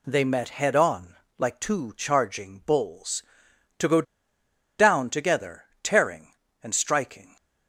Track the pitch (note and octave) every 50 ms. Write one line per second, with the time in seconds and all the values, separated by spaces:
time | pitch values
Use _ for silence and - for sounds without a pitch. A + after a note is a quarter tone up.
0 | _ C3+ B2+ C#3+ C3+ C3 C3 B2+ A#2 - - - C#3+ C#3 B2 C#3+ E3 E3+ B2 F2+
1 | F2+ F2 - _ _ _ _ - C3 B2 - _ - - G#3+ F#3 C3+ A2 G2 -
2 | - - D3 C#3 A#2+ G2 - - G2 F#2+ G2 G2 _ - D3+ C#3 A2+ F2 D#2+ F#2
3 | - - - - _ _ _ _ _ _ _ _ _ _ _ _ - D3+ D#3+ D#3+
4 | D3+ _ _ _ _ _ _ _ _ _ _ _ _ _ _ - G#3 G#3+ F#3 C#3+
5 | B2+ A#2+ - D3+ C#3+ F#3 D#3+ B2+ F#2+ F2 E2+ - _ _ _ _ - - - G#3+
6 | D#3 G2+ E2+ D#2 D#2 _ _ _ _ _ _ _ - A#2 G2+ - - - D3+ D3
7 | C3 - - - - _ _ _ _ _ _ _ _